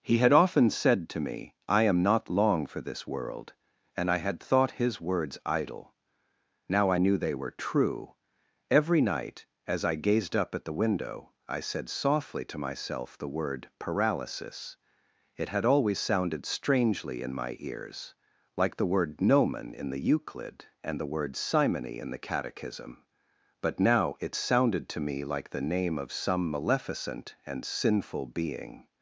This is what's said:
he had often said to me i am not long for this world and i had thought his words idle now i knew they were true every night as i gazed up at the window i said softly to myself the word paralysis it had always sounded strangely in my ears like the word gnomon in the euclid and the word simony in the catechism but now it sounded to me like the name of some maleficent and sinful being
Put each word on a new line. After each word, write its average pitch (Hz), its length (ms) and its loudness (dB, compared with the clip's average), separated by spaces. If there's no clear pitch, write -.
he 117 140 4
had 123 160 6
often 151 360 6
said 104 400 2
to - 100 -4
me 60 360 -6
i 107 160 4
am 92 180 6
not 104 280 4
long 92 360 4
for - 160 -8
this 65 240 -8
world 58 480 -6
and 90 140 0
i 87 80 4
had 87 220 -2
thought 131 420 2
his 120 180 0
words 82 460 -2
idle 64 480 -4
now 98 220 4
i 92 80 4
knew 95 220 4
they 80 180 -2
were 65 160 -6
true 71 640 -2
every 151 300 4
night 71 440 -2
as 92 180 -2
i 82 120 0
gazed 104 400 2
up 95 180 0
at - 120 -6
the 78 120 -4
window 67 540 -2
i 73 120 -4
said 71 300 -6
softly 139 540 -2
to - 140 -10
myself 69 600 -6
the 73 100 -6
word 69 420 -4
paralysis - 960 -4
it 82 120 -4
had 101 180 -2
always 120 320 4
sounded 90 480 0
strangely 104 800 0
in 65 100 -6
my 62 240 -6
ears 55 560 -10
like 92 200 0
the 104 100 0
word 87 340 0
gnomon 82 540 2
in 67 160 -6
the 67 100 -4
euclid 69 680 -2
and 76 160 -4
the 78 60 -2
word 73 300 -4
simony 78 600 0
in 62 140 -8
the 64 80 -8
catechism 62 840 -8
but 80 180 -2
now 101 400 4
it - 160 -6
sounded 117 540 2
to 87 100 -6
me 71 240 -4
like 71 260 -6
the 69 120 -4
name 85 360 0
of 67 140 -8
some 90 400 -2
maleficent 76 840 -4
and 67 220 -8
sinful 95 640 -2
being 62 600 -8